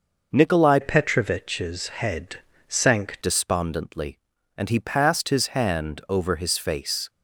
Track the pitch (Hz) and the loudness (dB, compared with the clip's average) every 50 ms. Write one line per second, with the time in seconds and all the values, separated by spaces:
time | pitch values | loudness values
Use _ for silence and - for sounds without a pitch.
0 | _ _ _ _ _ _ - 127 160 - 185 170 160 147 139 143 139 - - 156 | _ _ _ _ _ _ 4 4 4 6 6 6 6 6 6 4 2 2 2 2
1 | 160 - - 135 104 - 90 87 _ - - - 95 85 85 90 - - - - | 2 4 0 0 2 0 -4 -4 _ -10 -8 -6 -6 -6 -6 -8 -10 -10 -8 -6
2 | - 110 87 78 87 - - - _ _ _ _ _ _ - - - 139 120 104 | -6 -6 -6 -6 -10 -12 -16 -18 _ _ _ _ _ _ -6 2 4 4 4 4
3 | 98 - - _ - 90 - - - - 95 87 85 85 76 82 - - - 80 | 0 -6 -12 _ -4 -2 -2 -2 0 0 0 0 0 -2 -4 -6 -8 -6 -8 -8
4 | 76 73 73 _ _ _ _ _ _ _ _ - 101 98 117 113 - - - 139 | -8 -8 -8 _ _ _ _ _ _ _ _ -6 -4 -2 -2 -2 -2 -2 0 2
5 | 143 156 170 - - - 139 131 - - - 135 120 101 85 80 78 78 76 - | 2 2 2 0 -2 -2 0 0 0 -2 -2 -2 0 0 0 -2 -2 -6 -8 -10
6 | - - 98 95 85 90 87 80 92 87 - - - 90 80 71 - - - - | -6 -2 -2 -2 0 0 -2 -2 -2 -4 -4 -4 -4 -4 -6 -4 -6 -6 -6 -6
7 | - - _ _ | -8 -12 _ _